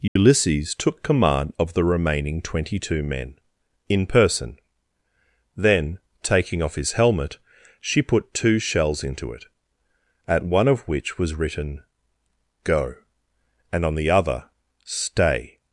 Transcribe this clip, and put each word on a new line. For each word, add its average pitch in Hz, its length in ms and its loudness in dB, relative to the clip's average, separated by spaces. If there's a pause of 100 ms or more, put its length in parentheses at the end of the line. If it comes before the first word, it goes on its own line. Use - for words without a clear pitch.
Ulysses 95 720 4
took - 300 -4
command 78 560 0
of 85 140 -2
the 90 100 0
remaining 80 580 0
twenty 82 380 -6
two 78 240 -4
men, 65 320 -8 (540)
in 98 180 0
person. 98 500 2 (1000)
Then, 92 420 2 (240)
taking 90 400 0
off 73 140 -4
his 71 160 -6
helmet, 107 440 0 (440)
she - 200 0
put - 320 0
two 113 260 0
shells 76 440 -2
into 65 300 -8
it, - 140 -18 (800)
at 85 180 0
one 95 240 2
of 131 180 0
which 76 320 -6
was 82 160 -2
written, 76 480 -6 (800)
"Go," 71 320 -2 (760)
and 87 120 -2
on 78 120 0
the 78 120 -2
other 82 360 2 (400)
"Stay." - 760 -2 (140)